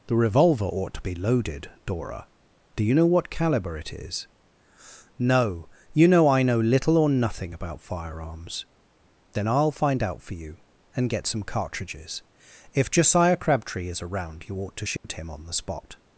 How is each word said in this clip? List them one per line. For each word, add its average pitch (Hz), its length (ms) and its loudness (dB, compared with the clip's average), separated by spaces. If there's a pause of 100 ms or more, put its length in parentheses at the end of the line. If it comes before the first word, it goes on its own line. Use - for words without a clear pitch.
"The 117 80 0
revolver 117 500 4
ought 92 300 -4
to - 60 -10
be 92 140 -6
loaded, 101 540 -2 (160)
Dora. 65 420 -8 (480)
Do 107 80 0
you 110 120 4
know 160 100 6
what 175 240 2
caliber 110 480 0
it - 160 -10
is?" - 340 -10 (920)
"No; 123 500 0 (240)
you 160 140 8
know 175 200 8
I 131 140 4
know 123 180 4
little 131 380 4
or 156 100 4
nothing 117 480 0
about 82 300 -8
firearms." 82 840 -10 (680)
"Then 104 140 0
I'll 143 240 2
find 139 320 0
out 92 180 -4
for - 140 -10
you, 82 240 -12 (360)
and 123 140 0
get 110 160 -4
some 107 180 -4
cartridges. - 800 -8 (540)
If 135 160 0
Josiah 175 460 4
Crabtree 113 520 -2
is 87 140 -8
around 85 440 -8
you 98 100 -8
ought 98 200 -8
to - 80 -6
shoot - 300 -8
him 82 180 -10
on 76 160 -14
the 85 60 -10
spot." - 460 -8 (200)